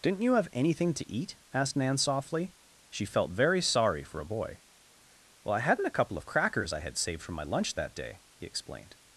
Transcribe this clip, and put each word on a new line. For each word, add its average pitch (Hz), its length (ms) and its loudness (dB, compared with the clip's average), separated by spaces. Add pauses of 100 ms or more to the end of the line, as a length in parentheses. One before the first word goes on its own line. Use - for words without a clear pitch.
"Didn't 185 200 2
you 247 120 4
have 208 200 4
anything 165 420 2
to - 140 -8
eat?" 127 260 -4 (180)
asked 135 220 0
Nan 135 220 2
softly. 143 560 0 (360)
She - 160 -4
felt 92 260 0
very 151 300 4
sorry 104 420 2
for 78 160 -10
a 76 60 -6
boy. 101 340 -6 (840)
"Well, 104 100 0
I 104 60 2
hadn't 196 260 0
a 330 60 -2
couple 110 260 0
of 73 80 -8
crackers 117 480 0
I 78 80 -4
had 76 200 -6
saved 82 240 -4
from 90 140 -8
my 78 80 -6
lunch 117 300 -2
that 76 220 -6
day," 58 240 -10 (160)
he - 100 -12
explained. - 500 -12 (200)